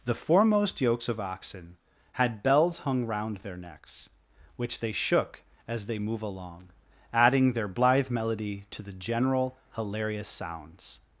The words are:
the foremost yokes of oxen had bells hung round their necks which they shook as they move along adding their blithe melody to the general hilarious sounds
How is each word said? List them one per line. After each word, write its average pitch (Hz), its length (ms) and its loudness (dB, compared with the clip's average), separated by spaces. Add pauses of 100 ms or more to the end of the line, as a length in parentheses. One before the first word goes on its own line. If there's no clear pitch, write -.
the 120 100 2
foremost 208 640 4
yokes 117 260 2
of 110 120 -2
oxen 92 560 -8 (380)
had 117 280 0
bells 151 380 4
hung 127 260 -2
round 110 320 -4
their 92 200 -10
necks 87 520 -12 (460)
which - 240 -6
they 113 120 -2
shook - 520 0 (240)
as 110 180 -4
they 107 140 -4
move 107 240 -2
along 90 480 -10 (420)
adding 127 400 6
their 107 140 -2
blithe 123 420 2
melody 107 640 -4
to - 100 -12
the 98 120 -12
general 127 640 -2 (180)
hilarious 107 520 -4
sounds 82 720 -8 (200)